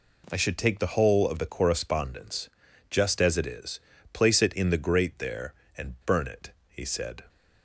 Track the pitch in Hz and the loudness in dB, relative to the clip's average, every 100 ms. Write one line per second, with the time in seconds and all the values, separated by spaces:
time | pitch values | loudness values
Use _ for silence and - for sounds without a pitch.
0 | _ _ - 92 - 90 117 101 90 - | _ _ -8 -2 -2 0 -2 0 -2 4
1 | 107 101 85 78 76 - 90 82 - 80 | 4 4 2 -2 -6 0 2 2 -2 -4
2 | 67 62 - - - _ _ _ _ - | -4 -10 -12 -12 -12 _ _ _ _ 0
3 | 101 - 90 85 71 60 - - _ - | 0 4 2 2 -4 -8 -12 -14 _ -20
4 | - - 113 110 98 - 92 82 71 90 | -20 2 4 6 2 2 0 0 2 2
5 | 90 - 65 57 67 _ _ - 71 60 | 0 -4 -8 -8 -10 _ _ -12 -12 -8
6 | - 90 65 52 - _ _ - 65 - | 0 0 0 -10 -18 _ _ -12 -8 -8
7 | 57 62 - _ _ _ | -8 -12 -20 _ _ _